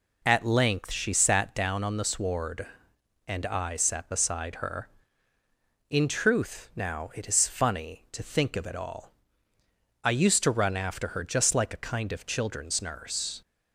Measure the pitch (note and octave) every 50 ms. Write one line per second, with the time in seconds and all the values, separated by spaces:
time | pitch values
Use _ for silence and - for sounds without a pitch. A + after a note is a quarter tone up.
0 | _ _ _ _ _ A#2+ A#2+ - - A#2 A2+ B2 B2+ A2+ G2+ F#2 - - - -
1 | - G#2+ F#2 - - - G#2 F#2+ - - _ - F#2+ F#2+ F#2+ G2+ G2+ G#2 G#2+ G#2+
2 | G#2 - - - G#2 F#2 F2+ E2+ E2 D#2+ E2+ E2 - - - - _ _ _ _
3 | _ _ _ _ _ - G2+ F#2 F2+ G2 G#2 F#2+ F2+ E2+ E2+ E2 - - E2+ D#2
4 | - _ F2+ - - - F2 E2+ E2 E2+ - - - F#2 F2+ F2+ - - _ _
5 | _ _ _ _ _ _ _ _ _ _ _ _ _ _ _ _ _ _ - D3
6 | D3+ C#3+ - - - G#3+ A#3+ G3+ A#2 - - - - - - - G2+ F2 E2 D#2
7 | D#2+ - - A2 G2+ - G#2 - - - - - C3+ A#2+ G2 E2 D#2 E2 F2 -
8 | _ _ - - - - - D#3+ C#3+ C3 - G2 F2+ - F2 F2 F2+ F2 - -
9 | - - _ _ _ _ _ _ _ _ _ _ _ _ _ _ _ _ _ _
10 | - A#2+ A#2+ B2+ F3 G3+ - - - C#3+ A#2 A2+ G#2 G2 F#2+ F#2 F#2 F#2 - -
11 | G2 - - F#2 F2 - - C3 - - - B2+ A2 - - - - - - A2+
12 | A2 G2+ G#2 - - - - - A2+ G#2+ - C#2+ D2+ E2 - - G2+ E2+ D2 C2
13 | - - - - - - - - _ _ _ _ _ _